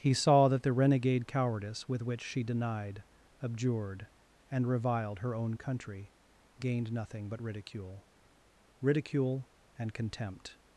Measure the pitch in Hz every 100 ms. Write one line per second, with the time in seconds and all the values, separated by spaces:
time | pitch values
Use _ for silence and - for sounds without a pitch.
0 | 139 127 - 143 135 131 139 123 139 135
1 | 131 127 117 139 123 107 104 110 - 127
2 | 117 117 - 135 117 120 117 110 101 101
3 | - - - - 123 113 123 113 101 95
4 | 107 _ _ _ _ 135 123 123 123 117
5 | 107 104 123 113 117 110 - 127 - 98
6 | 101 _ _ _ _ - 127 120 113 117
7 | 104 110 101 113 113 104 - 110 92 98
8 | _ _ _ _ _ _ _ _ 131 147
9 | - 143 131 131 - _ _ - 113 -
10 | 110 - 107 92 - - _